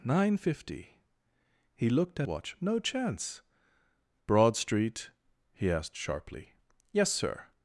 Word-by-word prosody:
"Nine 200 +3 +3
fifty!" 175 -6 -6 0.8
He 115 - +1
looked 175 +8 +1
at 145 - 0
watch. 140 - -5
No 215 +5 +1
chance! 240 -1 -3 0.9
"Broad 110 +2 +7
Street?" 110 -1 -1 0.4
he 95 - 0
asked 80 -2 -3
sharply. - - -7 0.4
"Yes, 200 -1 +4
sir." 200 - -2
165 Hz, 120 wpm, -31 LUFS, -, 0.9 s, Broad